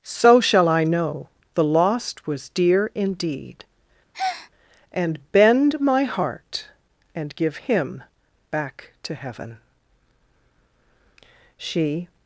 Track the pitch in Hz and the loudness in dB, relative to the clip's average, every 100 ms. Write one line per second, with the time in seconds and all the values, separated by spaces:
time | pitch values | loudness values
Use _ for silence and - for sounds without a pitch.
0 | - - 240 247 - 196 170 160 160 170 | -16 4 6 6 6 4 4 2 2 0
1 | 160 143 139 _ _ - 151 156 185 233 | -2 -6 -14 _ _ -2 2 4 2 0
2 | - - - 139 - - 175 185 214 - | -8 -12 -8 -8 -6 0 2 2 -2 -4
3 | 196 185 170 139 127 - - _ _ _ | -6 -4 -6 -6 -12 -18 -20 _ _ _
4 | _ - 762 679 - _ _ _ _ - | _ -6 -6 -6 -18 _ _ _ _ -4
5 | 170 156 _ 196 214 254 285 285 277 262 | -4 -4 _ 4 6 6 2 2 0 0
6 | 269 - 147 - _ - - _ _ _ | 0 -2 -4 -6 _ -14 -14 _ _ _
7 | _ 170 151 - 160 143 - 214 131 131 | _ -10 -10 -4 -4 -4 -2 -2 -2 -8
8 | - _ _ _ _ 156 139 - - _ | -18 _ _ _ _ -8 -8 -12 -20 _
9 | - 147 135 117 113 110 _ _ _ _ | -14 -12 -10 -12 -14 -16 _ _ _ _
10 | _ _ _ _ _ _ _ _ _ _ | _ _ _ _ _ _ _ _ _ _
11 | _ _ - _ _ _ - 175 151 156 | _ _ -20 _ _ _ -8 -4 -2 -4
12 | 175 _ | -10 _